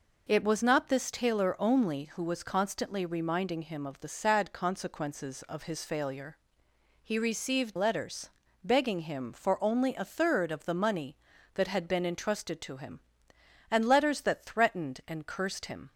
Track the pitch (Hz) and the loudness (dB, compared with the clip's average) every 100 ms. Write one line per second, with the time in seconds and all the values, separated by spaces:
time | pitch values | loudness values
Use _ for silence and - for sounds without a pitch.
0 | _ _ - 208 208 214 240 277 - 262 | _ _ 2 2 4 2 6 4 4 0
1 | - - 240 220 185 - 208 269 202 139 | 0 -2 0 2 2 2 4 4 4 0
2 | 147 - 170 170 - 185 202 - 233 196 | -6 -6 -4 -4 -2 0 0 -4 -4 -2
3 | 175 170 165 175 190 165 156 151 139 135 | -2 -2 0 0 -2 -4 -6 -6 -6 -8
4 | 151 - 220 214 190 - 180 190 175 - | -12 -2 2 2 2 -2 -2 -2 -8 -4
5 | 147 - 139 131 - 156 - 156 - 156 | -6 -4 -10 -10 -10 -10 -6 -8 -4 -4
6 | 143 135 139 - _ _ _ _ _ _ | -4 -6 -12 -18 _ _ _ _ _ _
7 | - 220 226 214 - 262 233 180 208 175 | -4 0 0 -2 0 0 0 0 0 0
8 | 98 - - _ _ _ 180 262 247 180 | -4 -10 -14 _ _ _ 2 2 2 -2
9 | 160 139 120 110 190 185 208 240 262 - | -4 -6 -6 -4 0 2 2 2 0 -2
10 | 190 - 330 254 170 156 - 175 214 190 | -8 0 2 2 0 -2 -2 0 0 0
11 | 135 - _ - _ - 185 196 170 180 | -6 -14 _ -20 _ -2 0 0 0 0
12 | 175 175 - 214 - 156 - 131 - - | 0 -2 -2 -4 -4 -8 -8 -10 -10 -14
13 | _ _ _ - - - _ 226 226 277 | _ _ _ -20 -20 -20 _ 2 6 6
14 | 294 277 208 160 - - 226 185 147 - | 6 2 0 -2 -4 2 2 2 -6 -8
15 | - 160 151 - 190 - - 98 135 | -10 -10 -8 -4 -4 -4 -10 -12 -14